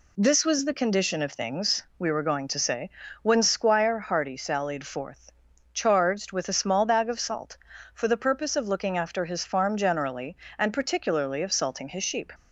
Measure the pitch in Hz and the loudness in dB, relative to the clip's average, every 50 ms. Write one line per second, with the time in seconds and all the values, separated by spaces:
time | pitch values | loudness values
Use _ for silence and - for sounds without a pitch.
0 | _ _ _ - 202 262 294 - - 320 311 277 277 302 285 - 254 226 196 190 | _ _ _ 4 4 4 6 4 4 2 2 2 0 -2 -2 0 0 2 2 2
1 | 185 - 180 156 147 139 - - 117 113 131 170 208 214 - - - _ _ _ | 2 0 -2 -2 -2 -4 -4 -6 -6 -4 -4 -4 -2 0 -2 -2 -4 _ _ _
2 | 180 165 151 151 147 160 147 139 139 139 - 147 - - 131 117 151 - - - | -2 0 0 0 0 0 -2 -2 -2 -4 -4 -2 -2 -2 -2 -4 -6 -12 -14 -18
3 | - - - - _ 214 226 233 220 - - - - 220 214 214 214 226 233 214 | -18 -18 -18 -4 _ 4 4 6 4 4 2 2 4 4 4 6 4 2 0 -2
4 | 196 - 190 160 143 139 131 135 - - 151 143 143 147 143 139 139 - - 151 | -2 0 0 0 0 0 -6 -8 -4 -2 -2 -2 -2 -2 -6 -6 -8 -8 -8 -8
5 | 135 - 151 _ - - _ _ _ _ _ _ _ _ _ - - 233 208 190 | -8 -8 -12 _ -20 -20 _ _ _ _ _ _ _ _ _ 0 4 4 6 6
6 | 175 180 196 208 - - - 185 175 - 185 - - 196 190 196 220 220 226 226 | 6 4 2 0 -6 -4 -4 -4 -4 -2 -2 -2 0 2 4 4 4 4 4 2
7 | 226 226 240 226 - - - - - _ - - _ - - - - - _ - | 2 0 -4 -4 -4 -6 -6 -8 -8 _ -18 -20 _ -20 -20 -20 -20 -20 _ -2
8 | - 214 233 220 - 269 269 262 302 285 - 302 233 202 196 185 - 196 185 175 | 0 0 0 2 2 0 2 2 -2 -2 -2 -2 0 0 -2 0 0 -2 0 0
9 | 165 170 - 185 175 165 175 170 - - - 190 190 202 214 208 202 185 170 160 | -2 -2 -2 -4 -2 -2 -4 -6 -4 -2 0 2 2 2 2 2 2 2 2 2
10 | 143 135 127 123 127 143 185 _ - - - - 208 214 214 277 262 - 359 349 | 0 -2 -4 -6 -8 -10 -12 _ -20 -18 -4 -2 -2 0 0 -2 -2 -2 -2 -2
11 | - 214 165 151 139 135 135 143 175 196 - - 156 131 131 - 175 - - 185 | 0 0 0 0 0 0 -2 -2 -2 -2 0 0 0 -2 -4 -6 -12 -8 -6 -6
12 | 190 - - 233 - - - _ _ _ | -6 -4 -4 -6 -8 -8 -16 _ _ _